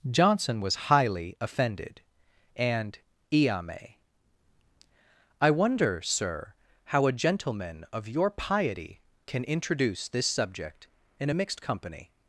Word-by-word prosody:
Johnson 170 - +4
was 95 -1 -1
highly 100 -12 +4
offended, 120 -7 -3 0.5
and 115 -4 -1 0.3
iame, 105 - 0 1.4
'I 150 +1 +7
wonder, 210 +11 +2
Sir, - - -2 0.3
how 140 -1 +3
a 135 - +5
gentleman 115 - -2
of 110 -1 -7
your 170 - +1
piety 195 - -2 0.3
can 130 -2 -4
introduce 150 - -1
this 125 +1 -1
subject 95 -6 -3 0.3
in 140 - -2
a 145 - +1
mixed 195 +3 -2
company.' - - -7
130 Hz, 110 wpm, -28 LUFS, 105-155 Hz, 1.4 s, I